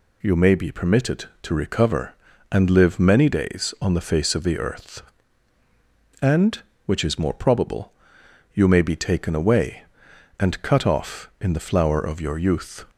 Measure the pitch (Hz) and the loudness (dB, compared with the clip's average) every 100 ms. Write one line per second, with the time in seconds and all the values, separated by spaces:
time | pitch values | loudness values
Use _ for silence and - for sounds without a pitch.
0 | _ _ 104 87 92 87 80 - 87 113 | _ _ 0 4 4 4 -2 -4 0 0
1 | - 73 - _ - 78 76 - 113 76 | 0 -8 -10 _ -6 -4 -4 0 0 0
2 | 64 _ _ _ _ 101 92 92 90 - | -6 _ _ _ _ 0 4 6 4 4
3 | 92 110 151 80 - 95 - - 101 85 | 4 4 2 0 -6 -8 -10 -4 -2 -2
4 | - 80 76 80 87 78 - - - - | 0 -2 -2 -4 -2 -4 -6 -10 -18 -20
5 | - _ _ _ _ _ _ _ _ _ | -20 _ _ _ _ _ _ _ _ _
6 | _ _ 135 156 208 - _ _ - 98 | _ _ 0 2 2 0 _ _ -4 -2
7 | 80 - 76 - - 117 - - - _ | -2 -4 -4 -2 0 0 -2 -6 -12 _
8 | _ _ _ _ _ - 95 90 82 78 | _ _ _ _ _ 2 4 4 2 -4
9 | - 85 - 78 90 117 65 - _ _ | -2 -4 -2 -2 2 2 0 -8 _ _
10 | - - _ - 95 - - 139 107 78 | -20 -20 _ -2 -2 -2 0 0 2 -2
11 | - - - _ 95 80 - 92 80 76 | -4 -18 -20 _ -4 -4 0 0 2 0
12 | - 78 76 78 92 87 - - - | -4 -8 -8 -2 0 0 -4 -20 -20